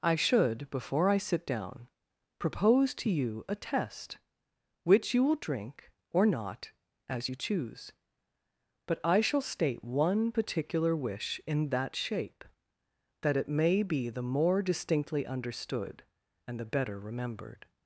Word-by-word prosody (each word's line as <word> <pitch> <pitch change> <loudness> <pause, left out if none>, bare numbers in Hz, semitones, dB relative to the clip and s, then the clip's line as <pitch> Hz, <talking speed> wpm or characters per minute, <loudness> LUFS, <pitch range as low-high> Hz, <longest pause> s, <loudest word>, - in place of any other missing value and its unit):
I 165 -1 +4
should, 145 - +3
before 140 - +1
I 200 - +5
sit 170 -4 -1
down, 120 0 -5 0.5
propose 255 +6 +4
to 230 - -2
you 120 - -1
a 200 - -2
test, 205 - -4 0.7
which 200 +7 +6
you 245 +1 +5
will 300 +3 +4
drink, 135 - -7 0.2
or 185 +4 +5
not, 115 - -1 0.4
as 125 -1 -3
you 130 - -5
choose: 135 - -4 0.9
but - - -1
I 180 +5 +6
shall 285 +6 +2
state 155 - -2
one 180 - +2
particular 165 -7 0
wish 120 -9 -4
in 150 -1 0
that 130 0 -1
shape, - - -4 0.8
that 145 -2 +2
it 135 - -1
may 165 +7 +3
be 145 -11 -2
the 125 +2 -6
more 160 +10 +2
distinctly 155 -5 -1
understood, 125 -2 -6 0.4
and 120 -1 -7
the 115 - -5
better 110 -4 -2
remembered. 115 +2 -8
150 Hz, 140 wpm, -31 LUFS, 125-190 Hz, 0.9 s, which